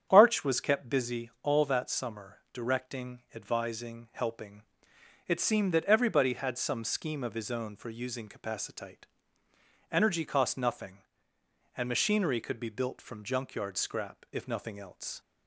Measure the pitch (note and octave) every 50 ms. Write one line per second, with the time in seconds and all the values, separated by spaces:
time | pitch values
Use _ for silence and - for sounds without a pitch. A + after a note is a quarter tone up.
0 | _ _ G3 G3 A#3 A3+ - - - C#3+ B2+ - - - C#3+ C#3+ C#3+ A#2 C#3 C3
1 | A#2+ A#2+ B2 A#2 A#2 A#2 _ _ - D3 C#3+ D3+ D3+ C3+ C3+ B2 B2+ - - -
2 | C3 A#2 G#2+ G#2 G2 F#2+ F#2+ - _ _ - B2 A#2 A#2+ C3 B2+ - _ - C3
3 | B2 B2 B2 B2 _ _ - A#2 - - A#2+ A#2 A#2 A#2 A2+ A2 A#2+ A#2 A#2 A#2
4 | A#2 - _ - B2+ A2+ A2+ - A2 G2+ G2+ G#2 _ _ _ _ _ _ _ -
5 | - - - _ _ - F3 - - - G#3+ G#3+ G#3 F#3+ D#3+ E3 D#3+ G3 G#3 A3
6 | B3 A3 D#3+ D3+ C3 C3 A#2+ - C#3 C3 B2 - - - C3+ A2+ A2+ - - -
7 | - D#3 D#3 C#3+ C3 A2+ - A2+ G#2 - B2 A#2 A2+ G#2+ G#2 - - A#2 A2+ A#2
8 | B2 B2 A2+ A#2+ A2 G#2 - - - A2+ A2 G#2 - - - - G2+ F#2+ G2 _
9 | - _ _ _ _ _ _ _ _ _ _ _ _ _ _ _ _ _ D#3 E3+
10 | G#3 G#3+ E3+ E3 D#3 - - C#3 B2+ - - C3+ B2 B2 - - A2+ F#2+ F#2 G2+
11 | _ _ _ _ _ _ _ _ _ _ _ _ _ _ _ - B2 B2 B2 -
12 | - - G#3 G#3+ G3 D#3+ B2+ A#2 - - B2+ A2+ A#2 A2+ G#2+ A#2 B2+ B2+ - -
13 | - - B2 G#2+ G#2 G#2 B2+ C3 C#3 - - A#2 G#2 G2 F#2 - - - - A2+
14 | G#2 G2 - _ - _ - B2 - - A#2+ G#2 - A2+ G2+ G2+ G2+ F#2 - _
15 | - - - - _ _ _ _ _